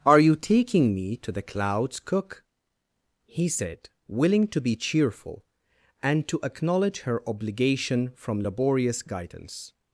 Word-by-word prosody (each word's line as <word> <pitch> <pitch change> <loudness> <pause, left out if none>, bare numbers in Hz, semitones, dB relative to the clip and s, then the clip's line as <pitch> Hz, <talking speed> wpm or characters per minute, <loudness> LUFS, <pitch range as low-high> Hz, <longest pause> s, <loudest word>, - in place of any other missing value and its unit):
"Are 150 +2 +10
you 155 +1 +7
taking 195 - +3
me 95 +4 -4
to 125 - -8
the 100 - -6
clouds, 100 +6 -2
cook?" 190 +1 -4 0.8
he 170 +2 -2
said, 165 -1 -4 0.2
willing 175 - +3
to 180 - -2
be 120 -5 0
cheerful, 145 - -1 0.6
and 145 +2 +1
to 165 - -2
acknowledge 185 +4 -1
her 120 -2 -2
obligation 125 +4 -1
from 110 -5 -4
laborious 125 +4 0
guidance. 90 -4 -11
130 Hz, 135 wpm, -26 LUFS, 110-160 Hz, 0.8 s, Are